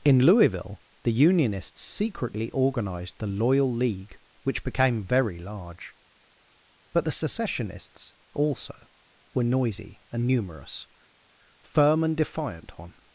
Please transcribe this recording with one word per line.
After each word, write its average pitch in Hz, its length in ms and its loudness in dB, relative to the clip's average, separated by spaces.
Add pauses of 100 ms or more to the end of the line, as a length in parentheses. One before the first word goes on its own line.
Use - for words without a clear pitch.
In 131 220 6
Louisville, 131 560 4 (220)
the 117 80 2
Unionists 123 680 2
secretly 120 720 -4
organized 107 680 -2
the 107 80 -2
"Loyal 123 440 2
League," 117 500 -4 (240)
which - 200 -2
became 123 400 0
very 107 360 0
large; 87 540 -12 (1000)
but 175 100 2
the 160 80 -2
Secessionists, - 1000 -6 (200)
also, - 540 -4 (460)
were 127 100 2
noisy 120 580 -2 (120)
and 120 120 -2
numerous, 95 600 -2 (720)
firm 156 420 4
and 160 140 0
defiant. 135 600 -4
On 85 160 -12 (200)